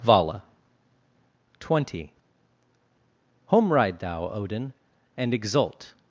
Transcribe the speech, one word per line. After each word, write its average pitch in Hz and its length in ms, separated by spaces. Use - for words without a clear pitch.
Vala. 98 380
Twenty. 135 500
"Home 208 240
ride 104 280
thou, 87 300
Odin! 107 440
and 123 160
exult. 107 640